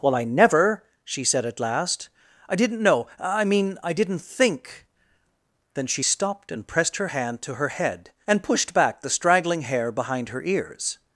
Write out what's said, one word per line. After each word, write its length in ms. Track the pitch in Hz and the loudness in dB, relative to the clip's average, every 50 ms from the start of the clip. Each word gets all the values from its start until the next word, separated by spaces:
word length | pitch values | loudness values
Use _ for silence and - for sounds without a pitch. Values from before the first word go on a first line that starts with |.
| 143 | 4
Well, 120 | 139 131 | 2 2
I 80 | 123 120 | 2 0
never!" 600 | 117 120 151 220 226 160 156 180 208 220 - _ _ _ _ _ | 0 6 6 6 6 6 4 4 2 0 -2 _ _ _ _ _
she 200 | - - 139 127 | -10 -8 -4 -2
said 220 | - - 131 113 | 0 0 0 -2
at 140 | 120 110 - | -2 -4 -4
last." 500 | 120 113 117 143 175 180 - - - - _ _ _ _ _ _ _ - | -4 -2 -2 -2 -2 -2 -6 -6 -8 -18 _ _ _ _ _ _ _ -4
I 60 | 196 | 0
didn't 260 | 180 240 233 233 220 | 0 0 0 0 2
know, 260 | 214 196 156 120 117 - - - | 4 4 4 4 2 -6 -10 -8
I 240 | - 185 196 214 214 | -6 -4 -2 0 2
mean 340 | 196 202 202 196 196 190 - | 2 2 2 2 0 -4 -6
I 100 | - 175 | -6 -4
didn't 280 | 165 156 220 175 196 170 | 0 0 0 -2 -2 -6
think" 640 | - - - - 262 233 160 123 - - - - _ _ _ _ _ _ _ _ _ _ _ _ _ _ _ _ _ _ _ | -8 -12 0 2 2 2 2 -2 -8 -18 -20 -20 _ _ _ _ _ _ _ _ _ _ _ _ _ _ _ _ _ _ _
then 120 | 143 135 | -6 -4
she 180 | 127 - - | -4 -2 -2
stopped 500 | 131 - - - 196 196 196 - _ - | -2 -2 0 0 -2 -4 -4 -8 _ -12
and 160 | - 113 104 - | -12 -12 -12 -2
pressed 300 | - 165 165 - - - | -2 0 0 0 -2 -4
her 100 | 196 | -6
hand 340 | 175 139 139 120 120 117 117 | -4 -2 -4 -4 -4 -6 -8
to 140 | - - 127 | -10 -10 -6
her 140 | 113 147 123 | -4 -4 -4
head, 420 | - - 175 135 92 87 - - _ _ _ | -2 -2 -2 -2 -2 -4 -14 -20 _ _ _
and 160 | - 208 202 | 0 0 0
pushed 320 | - - 247 - - - - | 2 0 0 0 0 2 4
back 260 | 185 156 117 - _ | 4 4 4 2 _
the 80 | - 131 | -6 -6
straggling 540 | - - - 175 180 185 170 170 170 165 | -4 0 4 4 4 6 4 0 -4 -4
hair 280 | 139 117 135 123 117 120 | -2 -2 -2 0 0 0
behind 380 | 104 123 117 120 135 127 120 104 | -2 -4 -2 -2 -4 -4 -4 -6
her 140 | 117 131 | -8 -6
ears. 560 | - 170 196 165 - - - - - - - _ _ _ _ | -4 -2 -2 -2 -2 -6 -10 -8 -8 -8 -8 _ _ _ _